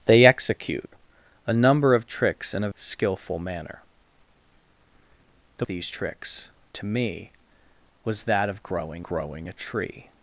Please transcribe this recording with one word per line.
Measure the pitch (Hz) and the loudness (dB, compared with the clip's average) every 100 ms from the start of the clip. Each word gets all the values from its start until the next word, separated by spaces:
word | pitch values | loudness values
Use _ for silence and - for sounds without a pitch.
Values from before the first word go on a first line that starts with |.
They | - 113 | 6 8
execute | 123 - - 107 - 71 - - _ _ _ _ - | 8 8 -2 -4 -4 -6 -8 -20 _ _ _ _ -2
a | |
number | 113 127 147 139 | 4 6 6 4
of | 120 117 | 4 2
tricks | - 110 - - | 0 0 0 -4
in | - | -4
a | 104 | -4
skillful | - - - 107 92 - 85 | -4 -6 -2 -2 -2 -6 -6
manner. | 87 87 80 - _ _ _ _ _ _ _ _ _ _ _ _ _ _ _ _ _ - | -6 -8 -10 -16 _ _ _ _ _ _ _ _ _ _ _ _ _ _ _ _ _ -10
The | - | -8
these | 90 - | -6 -8
tricks, | - 87 - - - - _ _ | -8 -8 -8 -10 -10 -12 _ _
to | - 101 | -12 -6
me, | 113 117 85 - _ _ _ _ _ _ _ | -4 -4 -6 -14 _ _ _ _ _ _ _
was | - 110 | -6 -4
that | - 101 101 | 0 0 0
of | 101 | -4
growing | - 90 80 82 | -6 -6 -4 -10
growing | 87 85 73 76 82 | -6 -4 -4 -10 -12
a | |
tree. | - - 113 92 - - _ | -12 -8 -6 -6 -10 -20 _